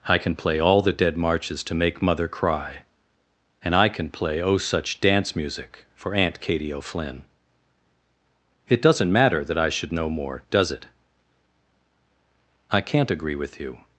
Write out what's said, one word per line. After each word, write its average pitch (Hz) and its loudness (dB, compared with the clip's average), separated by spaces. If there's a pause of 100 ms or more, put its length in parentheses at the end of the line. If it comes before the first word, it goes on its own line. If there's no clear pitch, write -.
I 90 4
can 85 0
play 80 -2
all 95 6
the 95 2
dead 85 2
marches 82 -2
to - -6
make 85 0
mother 85 0
cry, 80 -4 (840)
and 87 0
I 101 6
can 82 -4
play 80 -4
oh, 95 2
such - -2
dance 101 2
music - -8
for 95 -8
Aunt 92 0
Katie 76 -2
O'Flynn! 71 -8 (1500)
It 120 2
doesn't 156 4
matter 101 4
that 80 -2
I 80 2
should 78 -6
know 82 -2
more, 69 -6
does 92 2
it?" - -10 (1900)
"I 101 4
can't 143 0
agree 78 -4
with 71 -8
you. 65 -10 (180)